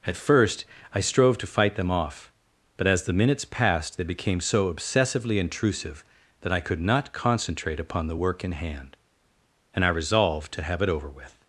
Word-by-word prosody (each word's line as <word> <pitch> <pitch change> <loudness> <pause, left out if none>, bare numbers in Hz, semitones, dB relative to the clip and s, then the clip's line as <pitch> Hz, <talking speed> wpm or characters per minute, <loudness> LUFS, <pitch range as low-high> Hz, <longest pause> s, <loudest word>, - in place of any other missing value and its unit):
At - - -3
first - - +4 0.3
I - - 0
strove 125 +5 +5
to - - -6
fight 105 -1 +2
them 90 -2 -2
off, 80 -4 -4 0.5
but 95 - 0
as 90 -2 +4
the 95 - -2
minutes 135 +9 +2
passed 85 - 0
they 90 - -3
became 90 +1 -3
so 95 +1 +1
obsessively 130 - 0
intrusive 95 +2 -3 0.4
that - - -4
I - - +2
could - - -4
not 125 +10 +1
concentrate 100 -10 -1
upon 80 0 -4
the 80 - -6
work 90 +3 -2
in 90 - -4
hand, 75 -6 -9 0.8
and 95 - 0
I 90 - +6
resolved 85 -2 +1
to - - -6
have 90 +1 -4
it 100 - +2
over 75 -3 -3
with. 65 -1 -19
90 Hz, 190 wpm, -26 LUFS, 80-105 Hz, 0.8 s, I